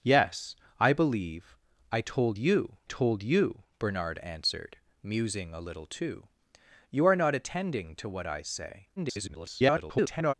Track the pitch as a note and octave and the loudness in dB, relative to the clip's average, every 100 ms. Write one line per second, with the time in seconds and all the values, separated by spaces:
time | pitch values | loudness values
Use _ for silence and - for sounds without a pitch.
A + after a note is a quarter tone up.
0 | A#2+ C3+ F2 - - - _ _ A#2+ C#3+ | 6 6 6 -2 -14 -16 _ _ 4 4
1 | D#3 A2+ E2+ D#2+ - - _ _ _ A#2 | 2 2 -4 -8 -14 -20 _ _ _ -4
2 | - - A#2 G2+ C#3 G3 G2+ - - - | -2 0 0 2 2 2 0 -10 -14 0
3 | B2 G#2+ G#2 F#3 C#3 - - _ G#2+ F#2+ | 2 2 2 2 2 -2 -18 _ -2 -2
4 | E2+ D#2+ E2+ E2 - - - - _ _ | -4 -6 -10 -4 -4 -4 -12 -18 _ _
5 | G2+ A2 A2+ G2+ E2+ E2 E2+ D#2+ D#2+ - | -4 -2 0 -4 -6 -8 -8 -10 -12 -6
6 | E3 F#2+ - _ _ - _ - _ B2+ | -6 -6 -14 _ _ -20 _ -20 _ 4
7 | F3+ F#3 D#3 C#3 - F3+ F#3+ A#2+ D#2+ D#2+ | 4 6 4 2 -4 -4 -2 -4 -6 -10
8 | A2 F#2 E2 D2+ - - D#2+ - - - | -8 -6 -4 -6 -6 -8 -10 -12 -14 -6
9 | F3 - F#2+ D#2 E2 - C3 D3+ D#2 - | -4 -4 -8 -10 -12 2 4 4 0 0
10 | G3 - D#3 | 0 0 0